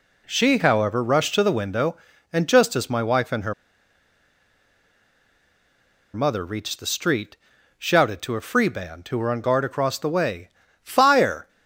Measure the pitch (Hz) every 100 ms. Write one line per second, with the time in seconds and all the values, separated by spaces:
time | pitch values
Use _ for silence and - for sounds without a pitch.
0 | _ _ - - 254 254 165 110 104 117
1 | 117 143 156 - 202 123 101 104 151 -
2 | _ _ _ 165 165 254 - 131 - 117
3 | 113 127 120 117 104 104 _ _ _ _
4 | _ _ _ _ _ _ _ _ _ _
5 | _ _ _ _ _ _ _ _ _ _
6 | _ 104 147 107 87 107 - - - -
7 | 175 127 - - _ _ _ _ - 170
8 | 127 98 - 110 - 247 208 104 87 82
9 | 87 123 117 120 123 131 131 - 135 -
10 | 151 175 147 90 92 _ _ _ - -
11 | 269 277 131 78 - _